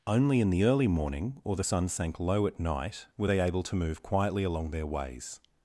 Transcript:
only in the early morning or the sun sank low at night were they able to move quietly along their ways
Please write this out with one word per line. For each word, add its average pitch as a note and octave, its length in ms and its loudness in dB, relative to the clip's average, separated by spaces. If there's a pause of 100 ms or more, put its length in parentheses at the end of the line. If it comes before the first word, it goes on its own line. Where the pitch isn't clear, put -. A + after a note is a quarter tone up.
only B2+ 320 4
in G#2 100 4
the F2+ 140 4
early C3 240 4
morning E2 560 -2
or G2 120 -2
the F#2+ 80 -2
sun F#2 280 0
sank E2 320 -4
low G2 260 2
at - 140 -4
night D#2 480 -4 (100)
were G#2 80 0
they G2 160 2
able F2+ 220 2
to - 120 -6
move E2 280 -2
quietly G2 420 0
along D#2+ 260 -2
their D#2+ 160 -4
ways C2+ 540 -8 (240)